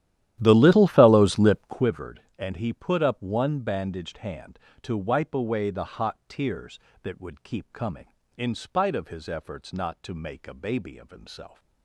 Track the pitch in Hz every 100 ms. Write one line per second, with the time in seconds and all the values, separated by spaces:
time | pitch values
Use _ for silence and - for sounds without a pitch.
0 | _ _ _ _ 110 110 151 202 196 -
1 | 117 107 101 - 104 95 _ - 123 76
2 | 62 - _ _ 95 85 117 113 - 180
3 | 147 - 92 110 139 147 107 98 98 92
4 | 85 - 104 82 - - _ _ - 110
5 | 95 135 160 139 113 110 101 92 82 -
6 | 113 - _ - 135 80 62 - _ _
7 | 98 90 90 73 _ 104 - - 113 151
8 | - _ _ - 120 107 - 180 202 135
9 | 87 82 80 80 - 73 - 90 87 -
10 | - 85 80 69 - 67 101 123 82 62
11 | 58 57 - - - _ _ _